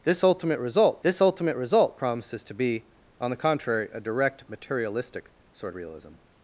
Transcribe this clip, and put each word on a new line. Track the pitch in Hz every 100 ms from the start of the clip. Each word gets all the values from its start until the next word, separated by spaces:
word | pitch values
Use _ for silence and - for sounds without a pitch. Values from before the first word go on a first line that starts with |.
This | 156 175
ultimate | 185 180 165 143
result | 120 165 202 -
this | 170 180
ultimate | 190 185 170 123
result | 127 214 170 -
promises | 127 117 - 113
to | -
be, | 101 127 113 _ _ _ _
on | 123
the | 123
contrary, | 160 147 - 113 104
a | 113
direct | 107 117 135 - -
materialistic | 107 - 131 110 107 123 90 _ _ _
sort | - 98
realism. | 90 85 80 78 78 _ _